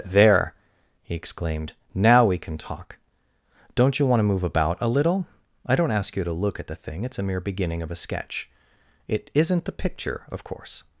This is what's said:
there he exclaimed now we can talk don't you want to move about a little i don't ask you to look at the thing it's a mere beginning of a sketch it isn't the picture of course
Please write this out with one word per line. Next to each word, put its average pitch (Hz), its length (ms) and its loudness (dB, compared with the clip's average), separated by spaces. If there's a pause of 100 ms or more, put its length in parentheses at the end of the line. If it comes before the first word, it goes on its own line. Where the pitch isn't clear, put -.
there 92 500 4 (480)
he 85 120 -6
exclaimed 80 580 -6 (200)
now 117 320 6
we 92 120 2
can - 200 -8
talk - 400 -12 (760)
don't 135 240 4
you 143 60 4
want 123 140 4
to 107 40 4
move 98 200 2
about 80 380 0
a 117 60 0
little 160 400 0 (380)
i 123 100 2
don't 156 160 0
ask 104 240 -2
you 95 80 -2
to 85 100 -2
look 95 260 -2
at - 80 -10
the 80 80 -8
thing 80 280 -8
it's 127 160 -6
a 98 40 -4
mere 95 160 -2
beginning 90 420 -4
of 82 100 -8
a 87 40 -6
sketch - 540 -8 (580)
it 107 260 -4
isn't 165 320 0
the - 80 -6
picture - 480 -6 (100)
of - 120 -8
course - 400 -12 (160)